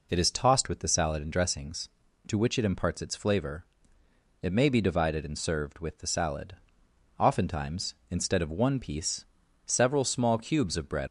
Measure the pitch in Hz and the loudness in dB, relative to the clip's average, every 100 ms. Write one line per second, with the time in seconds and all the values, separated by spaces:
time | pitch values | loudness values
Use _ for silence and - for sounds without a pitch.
0 | _ 90 85 - 123 131 - - - 90 | _ 2 2 4 4 4 2 -4 2 2
1 | 80 78 78 87 90 - 71 - - _ | 2 0 -2 0 0 -2 -8 -12 -14 _
2 | _ _ - 107 120 - 107 90 87 - | _ _ -4 0 0 2 0 2 -2 -2
3 | 82 - 104 101 71 76 - _ _ _ | -10 -4 0 2 0 -10 -14 _ _ _
4 | _ _ _ _ 92 95 143 123 95 85 | _ _ _ _ -2 2 4 4 2 2
5 | 80 78 73 76 - 78 73 - 80 - | 0 0 -6 -6 -2 -2 -2 -6 -8 -6
6 | - - 82 71 - - _ _ _ _ | -4 -2 -2 -4 -10 -18 _ _ _ _
7 | _ - 113 127 87 80 71 87 - - | _ 2 2 2 -2 -2 -4 -6 -8 -12
8 | _ 90 - 95 78 82 127 135 - 73 | _ -6 0 0 0 0 0 0 -4 -6
9 | - - - _ _ _ - - 127 143 | -4 -8 -12 _ _ _ -4 2 4 4
10 | 127 - 120 113 - 156 98 82 71 76 | 0 2 2 2 0 0 0 -2 -2 -4
11 | 67 | -2